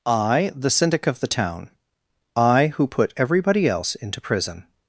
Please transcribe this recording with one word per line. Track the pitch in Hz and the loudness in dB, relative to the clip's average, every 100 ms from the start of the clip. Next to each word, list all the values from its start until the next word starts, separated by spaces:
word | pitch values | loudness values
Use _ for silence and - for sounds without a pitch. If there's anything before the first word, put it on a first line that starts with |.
"I, | - 113 107 131 196 | 0 0 2 0 0
the | 139 131 | -2 -2
syndic | - 165 156 | 2 2 0
of | - 127 | -2 -4
the | 127 | -4
town! | - 92 85 - _ _ _ _ _ _ | -2 -2 -6 -14 _ _ _ _ _ _
I, | 120 120 123 151 | 2 4 6 4
who | 147 135 | 0 -2
put | - 110 - | 0 -2 0
everybody | 131 180 190 202 160 | 0 0 2 2 0
else | 87 90 - | 0 -6 -8
into | 107 - | -10 -10
prison!" | - 104 87 87 - _ | -4 -4 -4 -10 -20 _